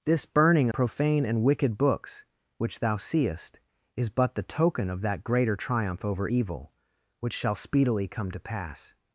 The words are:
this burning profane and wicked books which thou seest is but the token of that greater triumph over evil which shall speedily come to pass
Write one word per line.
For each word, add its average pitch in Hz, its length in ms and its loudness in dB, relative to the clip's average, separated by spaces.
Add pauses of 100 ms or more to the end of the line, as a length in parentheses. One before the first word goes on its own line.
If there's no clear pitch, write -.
this 156 200 2
burning 151 460 6
profane 147 540 0
and 110 180 0
wicked 127 340 2
books - 460 -2 (340)
which 117 220 -4
thou 110 160 0
seest 104 640 -2 (380)
is 120 120 -2
but 127 280 0
the 98 60 -4
token 156 460 0
of 90 120 -4
that 101 240 -4
greater 117 320 2
triumph 104 480 -2
over 98 240 -2
evil 90 440 -2 (500)
which 120 120 -4
shall 107 220 -2
speedily 120 520 0
come 98 240 -4
to 90 100 -8
pass 90 520 -10 (220)